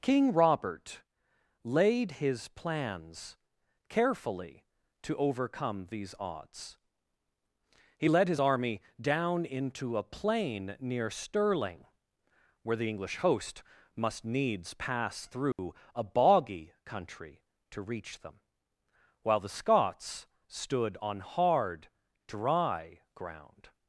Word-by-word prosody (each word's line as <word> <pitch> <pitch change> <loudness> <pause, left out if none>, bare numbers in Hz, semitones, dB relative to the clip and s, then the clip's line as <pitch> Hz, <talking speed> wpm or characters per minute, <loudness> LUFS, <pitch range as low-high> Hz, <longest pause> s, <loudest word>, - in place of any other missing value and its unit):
King 270 -1 +5
Robert 165 -3 +3 0.6
laid 195 - +4
his 135 -8 -2
plans 105 - -6 0.5
carefully - - -1 0.4
to - - -3
overcome 125 -8 -2
these 100 0 -9
odds. 85 -7 -10 1.2
He 160 - +4
led 180 +4 +6
his 155 -5 +2
army 125 -6 +2 0.2
down 170 +6 +1
into 130 -4 -4
a 105 - 0
plain 130 - -2
near 125 -3 -3
Stirling, 170 - -1 0.8
where 115 0 -1
the 115 -1 -1
English 100 -4 -5
host - - +1 0.3
must 110 -1 -3
needs 115 -7 -2
pass 120 -5 -3
through 125 - -3 0.2
a 120 - -2
boggy 105 - +5
country - - -12 0.3
to 105 - -8
reach 110 -1 -8
them, - - -17 0.8
while 110 -1 +4
the 100 0 -10
Scots - - +2 0.2
stood 115 -7 -2
on 105 -2 -5
hard, 130 - +1 0.4
dry 110 - -1 0.2
ground. - - -14
120 Hz, 105 wpm, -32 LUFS, 100-155 Hz, 1.2 s, led